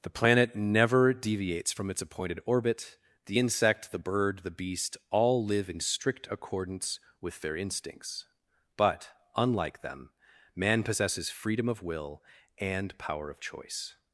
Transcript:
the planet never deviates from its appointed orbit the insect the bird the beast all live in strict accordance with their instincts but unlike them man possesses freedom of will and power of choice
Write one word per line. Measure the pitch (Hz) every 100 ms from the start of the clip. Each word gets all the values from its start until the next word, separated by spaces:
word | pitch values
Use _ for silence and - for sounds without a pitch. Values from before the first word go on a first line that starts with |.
the | 87
planet | - 117 120 123
never | 104 104 107 113 127 127
deviates | 131 117 107 92 85 -
from | - 98
its | 92
appointed | 85 - 92 85
orbit | - 123 117 113 - - _ _ -
the | 104
insect | 123 - 110 107 -
the | 92
bird | 87 98 98 95
the | 90
beast | 85 92 90 - - _
all | 104 120 127
live | 104 101 92
in | 82
strict | - - 135 127 -
accordance | 104 - 95 92 92 - - _ _
with | 87 -
their | 78
instincts | 80 98 - - - - - - _ _ _ _
but | - 101 - - _ _ -
unlike | 123 110 78 -
them | 65 69 64 _ _ _ _
man | - 101 113
possesses | 107 107 101 - 82
freedom | - 110 110 120
of | 110
will | 87 80 73 73 _ - _ _
and | 98 95 98 -
power | - 76 73
of | 71
choice | - - - - - - _